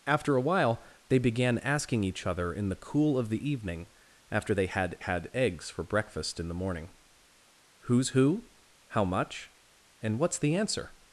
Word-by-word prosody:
After 145 0 +3
a 125 - +4
while 115 -5 +3 0.3
they 130 - +6
began 125 -1 +3
asking 140 -6 +1
each 95 -1 -3
other 90 -1 -1
in 100 +1 -3
the 95 - -2
cool 150 +3 +2
of 120 -4 0
the 110 +5 -2
evening 95 - -4 0.4
after 110 - +1
they 95 -2 +2
had 90 -3 -2
had - - -3
eggs - - 0
for - - -7
breakfast 75 +2 -2
in 85 - -5
the 85 - -6
morning, 90 -1 -5 0.9
"Who's 125 +1 +3
who? 140 - +4 0.4
How 110 - +2
much? 95 0 -3 0.5
And 110 0 -1
what's 175 +3 +2
the 150 +2 +2
answer?" 215 +1 -1
115 Hz, 175 wpm, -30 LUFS, 95-145 Hz, 0.9 s, they